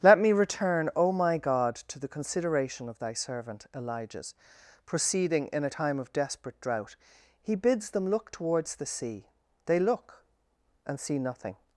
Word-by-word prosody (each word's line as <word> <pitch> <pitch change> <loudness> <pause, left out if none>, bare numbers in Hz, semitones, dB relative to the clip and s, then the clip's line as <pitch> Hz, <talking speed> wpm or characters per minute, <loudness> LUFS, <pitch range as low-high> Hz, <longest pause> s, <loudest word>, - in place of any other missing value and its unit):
Let 205 +3 +13
me 215 +2 +6
return, 190 -5 +3
O 175 +3 +5
my 175 -3 +3
God, 125 -5 +1
to 140 - -11
the 140 - -6
consideration 145 -4 -2
of 115 - -13
thy 115 -1 -5
servant 115 -3 -6
Elijah's 115 -4 -7 0.5
proceeding 165 -2 +2
in 150 - 0
a 140 - +1
time 145 0 -1
of 125 -1 -9
desperate 135 -3 -3
drought; 115 -5 -3 0.5
he 215 0 0
bids 225 0 +2
them 195 -2 -1
look 215 +2 0
towards 165 -1 -1
the 145 - -7
sea; 115 -7 -6 0.4
they 170 +2 +4
look, 235 +6 0 0.6
and 140 -1 -5
see 145 -2 -2
nothing. 130 -2 -5
150 Hz, 165 wpm, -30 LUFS, 125-180 Hz, 0.6 s, Let